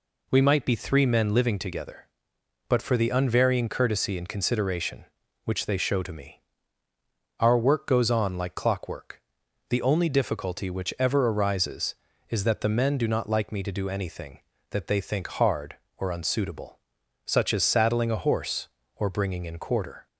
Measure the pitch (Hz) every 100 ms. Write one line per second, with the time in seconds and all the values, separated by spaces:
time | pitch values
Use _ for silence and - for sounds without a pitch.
0 | _ _ _ 135 135 151 - 117 - 139
1 | 131 117 104 107 123 101 95 85 71 -
2 | _ _ _ _ _ _ _ 117 - 123
3 | 113 127 135 120 127 127 120 - 123 107
4 | - 92 87 101 - 113 98 87 - -
5 | - _ _ _ - 107 - 98 - 98
6 | 87 80 69 - _ _ _ _ _ _
7 | _ _ _ _ 117 120 117 147 - 123
8 | 113 117 101 90 90 - 117 98 - 78
9 | _ - _ _ _ _ _ 123 127 160
10 | 170 139 123 110 95 87 95 92 90 -
11 | 131 139 123 104 101 98 73 65 - -
12 | _ _ _ 110 104 107 107 107 135 143
13 | 113 110 - 107 104 104 95 95 95 98
14 | 90 - 73 69 _ _ _ 104 - 104
15 | - 101 90 - 113 76 73 - _ _
16 | 92 87 82 - 95 76 67 _ _ _
17 | _ _ - 127 110 101 - 113 113 120
18 | 117 107 151 104 - - - _ _ _
19 | 101 104 98 90 85 82 - 120 92 -
20 | _